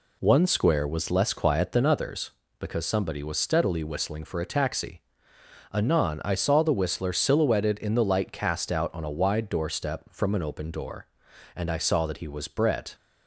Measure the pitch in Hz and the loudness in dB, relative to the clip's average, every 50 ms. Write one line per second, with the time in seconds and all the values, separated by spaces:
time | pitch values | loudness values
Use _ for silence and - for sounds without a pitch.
0 | _ _ _ _ - 98 117 151 180 175 - - - 87 78 73 73 73 80 82 | _ _ _ _ 4 6 6 6 6 4 2 4 4 4 4 4 0 -2 -2 -4
1 | - - 87 90 - - - - - 80 73 78 92 - - 120 127 151 151 - | -2 0 2 2 2 0 -2 0 2 2 4 2 0 2 2 2 2 2 2 0
2 | 64 52 - - - - _ _ _ _ _ _ 95 87 - 85 80 - - 107 | -2 -6 -6 -8 -8 -10 _ _ _ _ _ _ -10 -4 -4 -4 -2 0 0 0
3 | 101 82 73 73 71 76 78 - - - 156 - - 101 87 82 78 78 76 - | 0 -2 -4 -4 -6 -4 -2 -2 -2 0 2 2 2 2 0 -2 -2 -4 -4 -6
4 | - - 76 78 78 - - 85 87 - - 143 139 131 - - - - - - | -6 -6 -6 -8 -8 -6 -4 -4 -4 -2 0 0 0 0 -2 -4 -6 -6 -12 -18
5 | _ _ _ _ _ _ _ - - - - - - - - 104 104 127 165 160 | _ _ _ _ _ _ _ -20 -20 -20 -20 -20 -20 -4 -2 0 2 2 2 2
6 | 107 80 78 76 - 101 98 - - - 139 151 160 160 131 98 92 87 - - | 2 2 0 -2 -2 -2 0 0 2 4 4 4 4 2 2 2 0 0 -2 -2
7 | 95 92 90 - - - 135 160 156 135 110 104 101 107 104 104 - 104 110 120 | -2 -2 0 0 2 2 4 4 4 4 2 2 2 0 0 0 -2 0 0 2
8 | 113 98 95 95 95 - - - 107 92 85 - - - 90 80 80 - - 85 | 2 2 2 0 0 -4 -6 -4 -2 -2 0 -2 -2 -2 0 -2 -2 -2 -4 -6
9 | 78 76 73 78 92 98 104 113 107 101 - 80 80 76 - - - 78 76 - | -6 -4 -2 0 0 2 2 0 -2 -2 -2 -2 -2 -2 -4 -6 -4 -6 -6 -6
10 | - - - - 104 95 104 95 80 76 71 - 78 80 80 80 69 65 - - | -10 -20 -4 -2 -2 0 0 0 -2 -4 -4 -6 -8 -6 -6 -6 -6 -6 -10 -12
11 | - _ _ _ _ _ - - - - - - 85 82 82 82 - - 98 85 | -14 _ _ _ _ _ -20 -20 -20 -16 -8 -6 -4 -2 -2 -2 0 2 2 2
12 | 80 76 76 - 85 78 71 73 71 - _ - 110 110 76 60 - - - _ | 0 -2 -4 -6 -8 -8 -6 -8 -8 -6 _ 0 0 0 0 -2 -6 -12 -18 _
13 | _ _ _ _ _ | _ _ _ _ _